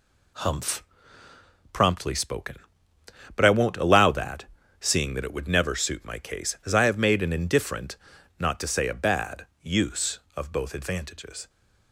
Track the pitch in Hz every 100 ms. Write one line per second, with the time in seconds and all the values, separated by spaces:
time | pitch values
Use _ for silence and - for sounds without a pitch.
0 | _ _ _ - 90 76 - - - _
1 | _ - - - - _ _ - 98 87
2 | 73 64 - 60 - - _ _ _ _
3 | - - - - 104 110 117 - 87 98
4 | 98 69 52 - - - _ _ - 90
5 | 71 65 65 71 73 90 76 - - 64
6 | 55 57 - 50 - - - 107 120 104
7 | 110 104 85 80 87 139 - 58 - -
8 | - - _ _ 80 71 - - 64 62
9 | 107 80 53 - - _ 82 98 73 -
10 | - - _ - 73 78 65 73 71 92
11 | 76 - - - - _ _ _ _